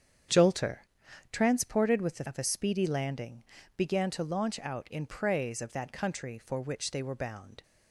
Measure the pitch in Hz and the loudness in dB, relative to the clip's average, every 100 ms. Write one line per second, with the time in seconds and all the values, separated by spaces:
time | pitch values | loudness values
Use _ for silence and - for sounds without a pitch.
0 | _ _ _ 175 180 - 123 123 _ _ | _ _ _ 8 8 6 -4 -4 _ _
1 | - - _ - 226 247 - 214 214 233 | -20 -20 _ 2 4 4 2 2 4 4
2 | 175 - 143 - - - 202 196 180 143 | 2 -2 -8 -4 -4 -2 0 2 2 2
3 | 139 135 117 117 - - - - 180 190 | 0 -4 -8 -12 -20 -20 -18 -4 0 2
4 | 190 - 156 180 220 - 143 127 - 151 | 0 -2 -4 -2 -2 -4 -6 -8 -6 -8
5 | 147 - 208 175 123 113 117 135 123 - | -8 -2 0 2 0 -4 -6 -6 -8 -4
6 | 196 - 131 113 - 131 131 139 - 139 | -4 -4 -10 -12 -6 -6 -4 -6 -4 -4
7 | 135 127 123 104 95 - _ _ _ | -6 -6 -6 -8 -16 -20 _ _ _